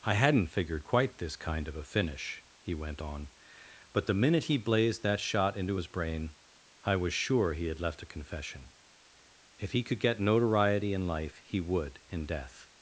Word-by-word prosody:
"I 110 -2 +2
hadn't 130 - +6
figured 80 -3 -3
quite 125 +9 +2
this 80 -4 -5
kind 80 -2 -4
of 80 - -8
a 80 - -8
finish," 75 -1 -2 0.2
he 90 - -5
went 75 -1 -7
on. 75 -1 -8 0.6
"But - - 0
the - - +3
minute 145 - +4
he 150 - +3
blazed 115 -1 +2
that 105 0 +2
shot 100 -1 +1
into 100 +1 -1
his 90 -3 -4
brain 80 -3 -4 0.5
I 100 -1 +3
was 90 -1 -1
sure 120 - +3
he 85 +2 -4
had 80 0 -4
left 85 -2 -3
a - - -12
confession. 75 - -10 0.9
If - - -7
he 125 - +2
could 120 -1 -3
get 115 -3 +3
notoriety 105 -1 +4
in 95 -2 -1
life 80 -2 -5
he 100 - -2
would 85 -4 -3
in 80 -2 -5
death." - - -8
95 Hz, 190 wpm, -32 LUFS, 80-110 Hz, 0.9 s, hadn't